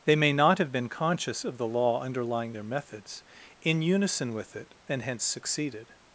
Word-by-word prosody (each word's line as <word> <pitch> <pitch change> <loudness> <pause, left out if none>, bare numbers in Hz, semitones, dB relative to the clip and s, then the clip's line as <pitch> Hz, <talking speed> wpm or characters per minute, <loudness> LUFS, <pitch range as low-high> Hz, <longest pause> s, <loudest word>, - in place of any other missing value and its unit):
They 150 - +7
may 150 -1 +5
not 150 +6 +7
have 180 -8 0
been 125 -2 -2
conscious 160 -7 -1
of - - -6
the 120 -2 -2
law 120 +1 +1
underlying 120 -3 -4
their 105 -1 -10
methods, 110 -3 -8 0.4
in 160 0 +2
unison 180 - +1
with 105 -2 -9
it, - - -13
and 135 -3 -2
hence 120 -3 -4
succeeded. 130 -7 -2
130 Hz, 185 wpm, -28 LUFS, 115-150 Hz, 0.4 s, They